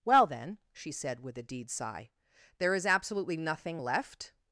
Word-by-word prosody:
"Well, 260 +1 +10
then," 200 0 -9
she 155 - -10
said 125 -4 -5
with 125 -1 -12
a - - -7
deed 120 0 -10
sigh, - - -6 0.5
"there 180 +1 +4
is 195 +1 0
absolutely 190 -2 +3
nothing 160 0 -4
left?" 125 -1 -3
165 Hz, 175 wpm, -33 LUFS, 130-195 Hz, 0.5 s, Well